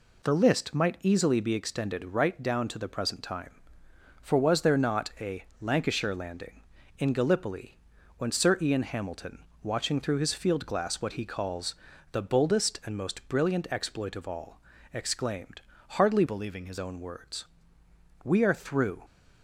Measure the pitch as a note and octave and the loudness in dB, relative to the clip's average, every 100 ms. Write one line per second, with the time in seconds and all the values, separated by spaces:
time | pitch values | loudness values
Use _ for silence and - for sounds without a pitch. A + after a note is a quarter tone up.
0 | _ - - D3+ A#3 - - D3 F3 - | _ -4 0 6 6 4 0 0 0 2
1 | F#3+ G3 E3 A#2+ A2 A2 - - G#2 F2+ | 2 4 4 2 2 -2 -2 -4 -4 -4
2 | F2+ G#2 D#3 F#3 B2+ A#2+ A#2 A#2 G2+ - | -4 0 0 0 -2 0 -2 -6 -6 -2
3 | F#2+ - - F2+ - - - - - - | -2 -4 -8 -8 -10 -20 -20 -20 -20 -20
4 | - - - C#3+ C#3+ E3+ D#3+ C#3 B2+ G#2+ | -20 -20 0 2 4 4 4 4 2 0
5 | - - G#2 F#2 - - G#2+ D3 C#3 - | -4 -10 -8 -8 -12 -10 0 0 0 -2
6 | A2 F#2 F2 F2 - - - - - - | -2 -4 -6 -10 -14 -16 -20 -20 -20 -2
7 | C#3 B2+ B2+ F3+ A2 F#2 - - - - | 0 2 2 2 0 -8 -12 -20 -20 -20
8 | - - A#2+ - F3 F#3 D3+ C3+ B2 A#2 | -20 -6 -4 2 4 4 2 2 0 -4
9 | F#2+ E2+ F2+ - - - G#2+ A#2 - D3 | -4 -8 -12 -14 -20 -10 -4 -2 0 -2
10 | - C#3+ D3+ - F#3 D#3+ - G2 E2+ - | 0 0 0 0 0 0 -2 -4 -4 -4
11 | A2 - A2 - G2 F2 F2 - - - | -4 -6 -6 -4 -4 -4 -6 -10 -20 -20
12 | - A2 G2 B2+ D#3 G#3 - - - G#2 | -6 -6 2 4 4 4 2 -4 -8 -6
13 | F#2+ - - C3 E3+ F#3 - A#2+ - - | -6 -8 -2 2 2 0 -2 -4 -4 -6
14 | G2+ F#2+ F2 E2+ - - - - - A#2+ | -6 -6 -6 -8 -8 -18 -20 -20 -12 -8
15 | - - B2 G2 - - - - - - | -6 -2 -2 -4 -10 -20 -20 -20 -10 4
16 | G#3 G#3+ E3+ G#2 G#2 F#2 F2+ F#2+ F#2 F2+ | 6 6 2 0 -6 -8 -8 -8 -6 -8
17 | F2+ F2 - - - _ _ - - - | -10 -12 -12 -12 -12 _ _ -20 -20 -20
18 | - - A#2+ G3 A3 - - C#3 A#2 E2+ | -20 -12 0 4 4 2 0 2 2 -2
19 | - _ - - | -14 _ -20 -20